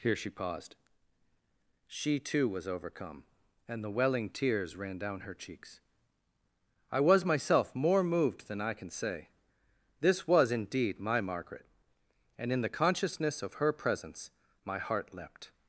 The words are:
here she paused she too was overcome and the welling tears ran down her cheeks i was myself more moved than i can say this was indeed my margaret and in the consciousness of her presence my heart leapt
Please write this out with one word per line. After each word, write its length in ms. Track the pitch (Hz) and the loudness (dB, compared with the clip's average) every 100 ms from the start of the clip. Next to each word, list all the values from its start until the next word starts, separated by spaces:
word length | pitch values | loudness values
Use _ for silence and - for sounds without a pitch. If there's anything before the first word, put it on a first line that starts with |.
here 140 | 120 | 2
she 160 | 104 104 | 0 -4
paused 440 | - 92 82 - - _ _ _ _ _ _ _ _ _ _ | -6 -6 -6 -10 -20 _ _ _ _ _ _ _ _ _ _
she 320 | _ - 147 147 | _ -4 0 0
too 320 | - 147 127 | 0 0 2
was 180 | 92 87 | 0 -4
overcome 580 | 90 85 - 90 73 - _ _ _ - | -6 -6 -10 -12 -12 -18 _ _ _ -10
and 160 | 117 | -6
the 80 | 107 | -4
welling 400 | 104 135 127 104 | 2 2 2 -2
tears 440 | - 135 107 87 | 0 0 0 -2
ran 220 | 87 98 92 | -6 -8 -6
down 240 | 101 95 | -6 -6
her 140 | 104 | -10
cheeks 440 | 90 - 80 - - _ _ _ _ _ _ _ _ _ _ _ | -12 -14 -14 -18 -20 _ _ _ _ _ _ _ _ _ _ _
i 80 | 131 | 2
was 240 | 147 190 | 6 6
myself 520 | 175 151 - 156 104 | 6 0 4 4 4
more 280 | 127 151 190 | 0 4 4
moved 440 | 180 170 143 - - | 4 2 2 0 -8
than 140 | 101 | -4
i 120 | 107 | -4
can 160 | - 82 | -4 -10
say 400 | - 113 85 - _ _ _ _ _ _ _ | -4 -4 -4 -10 _ _ _ _ _ _ _
this 280 | 160 180 - | 2 2 4
was 240 | 170 123 | 6 6
indeed 480 | 117 101 135 113 90 | 2 -2 0 0 -2
my 220 | 101 117 | -2 0
margaret 460 | 95 87 - - - _ _ _ _ _ _ | 0 -6 -8 -16 -16 _ _ _ _ _ _
and 160 | - 120 | -8 -2
in 100 | 127 | 0
the 160 | 113 - | -2 2
consciousness 680 | 165 185 180 - 151 - | 2 2 -2 -2 -4 -2
of 180 | 98 - | -8 0
her 140 | 151 | 0
presence 560 | 151 123 101 80 - - _ _ _ | 0 0 -2 -4 -14 -18 _ _ _
my 140 | 98 95 | -8 -6
heart 340 | - 107 - | -2 -4 -4
leapt 380 | 90 80 - - _ | -12 -14 -16 -20 _